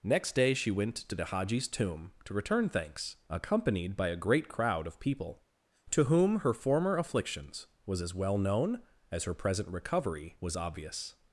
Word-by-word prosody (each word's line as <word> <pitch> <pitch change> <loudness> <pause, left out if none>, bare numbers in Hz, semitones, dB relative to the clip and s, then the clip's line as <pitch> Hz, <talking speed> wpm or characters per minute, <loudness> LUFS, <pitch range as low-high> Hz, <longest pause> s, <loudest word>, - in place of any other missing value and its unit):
Next - - +2
day 130 0 +6
she 115 -4 +1
went 105 +4 0
to 105 - -6
the 90 -4 -3
Haji's 100 +8 -1
tomb 90 -7 -3
to - - -11
return 210 - +2
thanks, 80 - -4
accompanied 100 - 0
by 95 - +1
a 85 - -1
great 150 - +3
crowd 115 -9 0
of 85 0 -12
people, 140 -1 -4 0.5
to 150 - +6
whom 185 +8 +6
her 125 - +3
former 150 - +3
afflictions 75 - -3 0.2
was 95 -2 -2
as 85 +1 -5
well 95 +1 +1
known 105 - +1 0.3
as 85 -1 -2
her 90 - -2
present 95 +4 -1
recovery 85 -2 -3
was 90 -1 -3
obvious. 80 -3 -6
100 Hz, 175 wpm, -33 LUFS, 85-135 Hz, 0.5 s, day